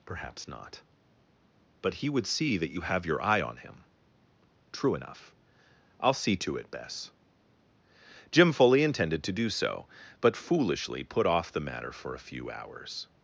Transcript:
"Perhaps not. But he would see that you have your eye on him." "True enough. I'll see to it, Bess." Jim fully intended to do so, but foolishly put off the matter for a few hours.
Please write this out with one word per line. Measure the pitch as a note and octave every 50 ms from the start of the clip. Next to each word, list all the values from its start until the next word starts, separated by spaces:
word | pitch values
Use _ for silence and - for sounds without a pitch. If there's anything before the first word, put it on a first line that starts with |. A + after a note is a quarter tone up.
| _
"Perhaps | - F2+ D2 C#2+ C2 - - -
not. | - B1+ G#1+ G1+ - - - _ _ _ _ _ _ _ _ _ _ _ _ _ _ _ _ _ _ _ _
But | - F#2+ F2
he | - - D3
would | C#3+ C3 -
see | - - - D#3 D3 A2
that | F2 D#2+ C#2
you | C2+ F#2
have | E2 - F#2+ F#2 F2
your | E2 D2+ -
eye | - G2+ G#2+ G2+
on | C#2+ A#1 A#1+
him." | A#1+ - - - - - _ _ _ _ _ _ _ _ _ _ _ _ _ _ _ _ _
"True | - - - C3 F#2
enough. | C2+ - - - - - - - _ _ _ _ _ _ _ _ _ _ _ _ _
I'll | - B2+ C#3
see | - - - G2
to | F2+ - D#2+ C#2+
it, | B1 - -
Bess." | - B1 A#1+ - - - - - _ _ _ _ _ _ _ _ _ _ _ _ _ _ _ _ _ - - - - - - -
Jim | - D3+ F3 E3+
fully | C#3+ - C3 B2 C3 C#3
intended | D3+ D3+ C#3+ - F2 D#2+ D#2+ D#2 -
to | -
do | F#2+ G#2+ A#2 G#2+
so, | - - - G#1 G1+ G1+ - _ - - - - - _
but | - A#2+ -
foolishly | - - - F3 D#3+ C3 F2+ C#2+ C2 - - A#1 C2 -
put | _ - A#2 G#2
off | - E2+ E2+ E2+ -
the | - D#2+
matter | D2 C#2 B1 A#1+ A#1+ B1+
for | B1 - - C2 B1+
a | B1+
few | - - - B1 A#1+ A#1
hours. | A1 A1 G#1+ G1+ - - A#1+ - - - - _ _ _